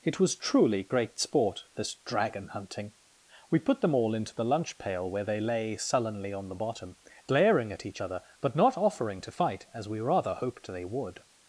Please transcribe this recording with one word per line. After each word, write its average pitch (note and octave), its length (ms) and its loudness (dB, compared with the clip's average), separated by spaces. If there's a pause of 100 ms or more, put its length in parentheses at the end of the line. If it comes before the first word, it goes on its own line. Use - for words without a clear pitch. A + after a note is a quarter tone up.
It - 160 -2
was F#3+ 160 4
truly A#2+ 460 4
great A#2 380 -2
sport, - 460 0 (100)
this - 180 -4
dragon G#2+ 560 -2
hunting. G#2 440 -8 (580)
We E3 80 4
put - 220 2
them F3 120 4
all A2+ 220 4
into A2 180 -4
the A#2 120 -2
lunch D3 340 0
pail F#2 280 -2
where G2 160 -2
they G#2 160 0
lay A2 380 -2
sullenly G#2 560 -2
on G2 160 -6
the F#2+ 60 -8
bottom, F#2+ 420 -6 (300)
glaring C#3 440 4
at F#2 140 -8
each G#2 160 -6
other, F#2 240 -4 (160)
but C#3 160 -2
not G#3+ 220 4
offering A2+ 440 0
to - 100 -10
fight, B2+ 420 -2
as G#2+ 160 -8
we G#2+ 100 -4
rather A#2+ 360 0
hoped - 320 -6
they F2+ 180 -6
would. G#2 380 -6 (240)